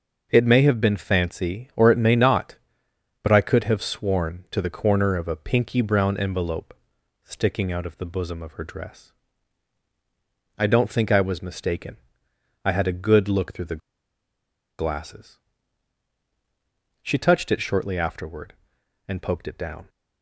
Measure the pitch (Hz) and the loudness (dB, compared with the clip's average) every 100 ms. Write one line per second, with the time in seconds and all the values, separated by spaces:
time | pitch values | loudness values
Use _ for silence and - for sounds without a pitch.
0 | _ _ _ 117 120 123 143 120 107 101 | _ _ _ 2 6 4 4 2 0 -2
1 | - 95 87 - 87 98 127 - 113 120 | 0 0 0 -4 -6 -6 -10 2 4 6
2 | 113 120 127 117 - - _ _ _ _ | 4 4 4 2 -4 -20 _ _ _ _
3 | _ _ - 107 - 120 110 107 - - | _ _ 4 4 4 0 2 -4 -4 -6
4 | 101 95 82 90 - - 90 - 107 101 | -2 0 -2 -6 -8 0 0 2 2 2
5 | 101 90 85 80 - 127 120 123 107 104 | 2 0 -4 -6 -2 -2 0 -2 2 2
6 | 98 98 98 92 85 82 - - _ _ | 2 0 -2 -2 -2 -4 -8 -20 _ _
7 | _ _ _ - 104 - 95 87 87 - | _ _ _ -2 -2 0 -4 -4 -6 -8
8 | 87 92 87 82 82 - 78 - - - | -8 -6 -6 -8 -10 -12 -12 -12 -14 -16
9 | _ _ _ _ _ _ _ _ _ _ | _ _ _ _ _ _ _ _ _ _
10 | _ _ _ _ _ - 107 117 123 - | _ _ _ _ _ -4 2 2 2 -2
11 | 107 104 95 87 90 - 92 85 - - | 2 2 2 -4 -8 -6 -6 -6 -8 -16
12 | _ _ _ _ _ _ 98 95 92 90 | _ _ _ _ _ _ -2 0 -2 -4
13 | 95 107 98 98 85 - 82 80 _ _ | 4 4 4 -2 -2 -8 -8 -10 _ _
14 | _ _ _ _ _ _ _ - 80 73 | _ _ _ _ _ _ _ -6 -4 -4
15 | - - - _ _ _ _ _ _ _ | -10 -20 -20 _ _ _ _ _ _ _
16 | _ _ _ _ _ _ _ _ _ _ | _ _ _ _ _ _ _ _ _ _
17 | - 139 - 180 - 98 - 98 98 90 | -6 -2 2 2 0 -4 -2 -4 -2 -4
18 | 82 - 85 78 - _ _ _ _ _ | -4 -6 -14 -12 -16 _ _ _ _ _
19 | - 92 - 85 - - 80 78 - _ | -10 -8 -4 -6 -6 -10 -12 -12 -18 _
20 | _ _ | _ _